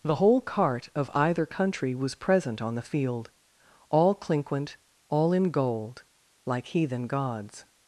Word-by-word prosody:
The 155 Hz, 0 st, +1 dB
whole 215 Hz, -, +6 dB
cart 170 Hz, -, 0 dB
of 145 Hz, -4 st, -2 dB
either 160 Hz, +3 st, +3 dB
country 155 Hz, -7 st, -2 dB
was 135 Hz, +1 st, -3 dB
present 145 Hz, -, +1 dB
on 115 Hz, +1 st, -4 dB
the 120 Hz, -, -5 dB
field,'' 125 Hz, -5 st, -3 dB, 0.6 s
All 170 Hz, +6 st, +6 dB
clinquant, 145 Hz, -5 st, -3 dB, 0.3 s
all 155 Hz, +4 st, +3 dB
in 185 Hz, 0 st, +3 dB
gold, 125 Hz, -5 st, -2 dB, 0.4 s
like 125 Hz, -1 st, -3 dB
heathen 130 Hz, -9 st, -1 dB
gods." 120 Hz, -6 st, -5 dB
145 Hz, 145 wpm, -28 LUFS, 125-170 Hz, 0.6 s, whole